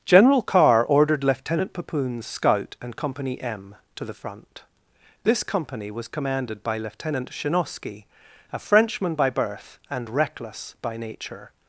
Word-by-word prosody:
General 245 +9 +9
Carr 150 - +6
ordered 150 +1 +4
Lieutenant 135 +7 0
Pepoon's 130 -9 -4
scout - - 0
and 120 -1 -9
Company 140 -3 -5
M 100 -5 -7 0.2
to - - -7
the - - -8
front. - - -13 0.6
This 225 +1 +3
company 130 - -4
was 115 +2 -7
commanded 135 -6 -4
by 110 -1 -2
Lieutenant 125 +5 -5
Schinosky, 145 - -3 0.5
a - - -4
Frenchman 215 -5 +3
by 140 -3 +3
birth 130 - -5
and 120 -3 -5
reckless 125 -3 -4
by 115 -2 -5
nature. 115 -1 -10
135 Hz, 140 wpm, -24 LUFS, 115-160 Hz, 0.6 s, General